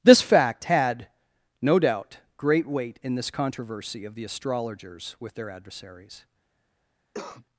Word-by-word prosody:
This 250 0 +12
fact - - +3
had, - - 0 0.5
no - - +4
doubt, - - -1 0.2
great 150 +2 +1
weight 125 -5 -6
in 125 -1 -4
this 125 - -5
controversy 115 -6 -7
of 105 0 -13
the 115 - -11
astrologers 105 -6 -8
with 115 -2 -14
their 110 -3 -10
adversaries. 95 0 -17
115 Hz, 125 wpm, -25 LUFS, 100-130 Hz, 0.5 s, This